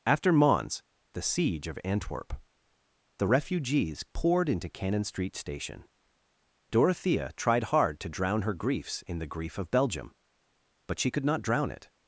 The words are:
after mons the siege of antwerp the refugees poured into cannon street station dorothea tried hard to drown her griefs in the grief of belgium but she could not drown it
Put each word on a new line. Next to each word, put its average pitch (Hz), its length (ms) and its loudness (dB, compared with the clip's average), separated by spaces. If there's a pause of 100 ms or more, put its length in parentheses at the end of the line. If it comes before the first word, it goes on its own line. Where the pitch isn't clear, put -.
after 151 280 4
mons 139 480 4 (320)
the 90 80 -6
siege 87 460 -2
of 78 160 -8
antwerp 95 500 -4 (840)
the 98 80 2
refugees 127 880 0
poured 175 340 2
into 95 220 -2
cannon 104 340 -2
street 95 320 -4
station 69 480 -10 (880)
dorothea 123 640 2
tried 120 300 2
hard 98 340 2
to 92 100 -8
drown 95 340 0
her 104 100 -2
griefs 92 560 -4
in 87 100 -4
the 80 80 -4
grief 82 320 -6
of 87 120 -6
belgium 104 420 0 (760)
but - 140 -4
she 127 100 0
could 139 140 -2
not 143 180 0
drown 117 260 0
it - 200 -12 (180)